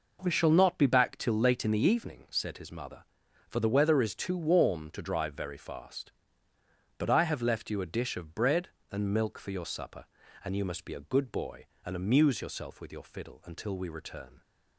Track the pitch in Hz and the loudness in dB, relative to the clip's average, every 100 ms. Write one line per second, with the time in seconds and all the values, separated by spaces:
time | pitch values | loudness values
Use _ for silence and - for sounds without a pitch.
0 | _ _ 185 - 160 165 190 - 135 123 | _ _ -2 2 6 8 6 4 4 6
1 | 120 - - 110 123 123 107 107 143 233 | 2 0 -2 2 2 2 0 2 4 2
2 | 85 65 - - 87 - 78 82 67 127 | -2 -14 -6 -6 -6 -10 -10 -10 -10 -12
3 | _ _ _ _ _ 117 110 127 151 147 | _ _ _ _ _ 0 2 4 4 4
4 | 110 - - 185 156 180 127 85 78 - | 2 -2 -4 -2 2 4 4 0 -6 -8
5 | 85 85 78 73 73 71 - 65 - - | -4 -2 -2 -4 -8 -8 -10 -12 -12 -16
6 | - _ _ _ _ _ _ _ _ _ | -16 _ _ _ _ _ _ _ _ _
7 | 92 135 165 143 120 113 - 104 90 107 | 2 2 2 0 0 -2 -2 -4 -2 -2
8 | 127 92 80 101 123 165 180 _ _ 104 | -4 -6 -8 -2 0 0 -4 _ _ -4
9 | 101 104 110 - - 95 85 - 67 - | 0 0 0 -4 -8 -6 -6 -8 -10 -12
10 | - _ - - 98 98 98 85 - 73 | -18 _ -20 -12 -6 -2 -2 -4 -8 -10
11 | 76 131 131 95 71 64 - _ 90 90 | 0 0 0 -4 -4 -8 -20 _ -8 -4
12 | 95 135 151 120 78 - 73 - 80 78 | 2 4 4 2 -6 -8 -10 -10 -12 -12
13 | - - 85 65 - 82 107 95 90 80 | -12 -12 -12 -14 -14 -8 -6 -4 -4 -6
14 | - 76 65 69 _ _ _ | -10 -12 -14 -20 _ _ _